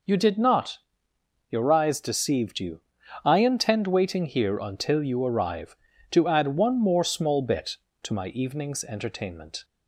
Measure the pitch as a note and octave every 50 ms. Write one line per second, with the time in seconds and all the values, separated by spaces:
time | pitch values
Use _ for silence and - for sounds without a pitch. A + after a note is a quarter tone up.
0 | _ - G3+ F#3 A3 G#3+ G3+ G#3 A#3 C4 A#3 D3 - - - _ _ _ _ _
1 | _ _ _ _ _ _ _ _ _ _ - A2+ A#2 C#3 D#3 D#3+ D#3 D#3 C#3 -
2 | - - A2+ - - - C#3+ B2+ A#2 G2+ - - G2 F2 D#2+ D#2+ _ _ _ _
3 | _ - - - - C#3+ D#3 F#3+ A3+ B3+ B3+ A3+ - - A3 A3 G#3 F#3+ F3+ F#3
4 | F#3+ F#3 - F#3 F3 C#3 - C3 A2 G2 G2+ G2+ G#2 G#2 G2 - - - D3 D3+
5 | D3 C3+ B2 B2 C3 B2+ A#2+ A2 F#2+ F2 F2 E2 E2 - - _ _ _ _ _
6 | - _ - F3 D#3 E3+ D#3+ D3+ D3+ C#3+ C#3 D#3 G#3 A#3+ C4 B3+ A3 F#3+ F3 F3
7 | E3 - - - E3 D3+ D3 C#3+ C3 A2+ G#2+ D#2+ - - - _ _ _ _ _
8 | - - A2+ G2+ F#2 F#2+ - A#2+ C3 B2+ C3+ D3+ C#3+ C#3+ C#3 - - - A2 G#2
9 | A#2 A2+ - - G#2+ F#2+ F2 E2 D#2 D2+ - - - _ _ _ _